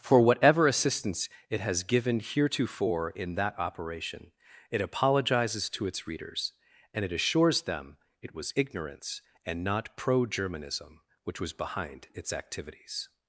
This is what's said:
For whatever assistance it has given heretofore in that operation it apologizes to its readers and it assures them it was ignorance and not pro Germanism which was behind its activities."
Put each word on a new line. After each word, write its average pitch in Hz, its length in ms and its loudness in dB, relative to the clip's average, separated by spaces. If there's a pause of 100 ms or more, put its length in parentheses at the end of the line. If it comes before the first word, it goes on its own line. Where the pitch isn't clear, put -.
For 131 180 8
whatever 139 480 8
assistance - 600 0 (200)
it 107 100 -2
has 95 240 -2
given 120 360 2
heretofore 101 920 0
in 87 240 -6
that 101 240 -2
operation 82 720 -6 (400)
it 101 100 -2
apologizes 120 880 2
to - 160 -6
its - 220 -6
readers 82 460 -8 (400)
and 107 120 -2
it 87 80 -4
assures 160 480 2
them 71 360 -6 (240)
it - 120 -14
was 78 220 -8
ignorance 87 640 -4 (240)
and 85 180 -4
not 101 360 -4
pro 127 280 2
Germanism 78 760 -8 (220)
which - 160 -8
was 85 120 -4
behind 78 600 -8
its - 180 -8
activities." - 760 -10 (180)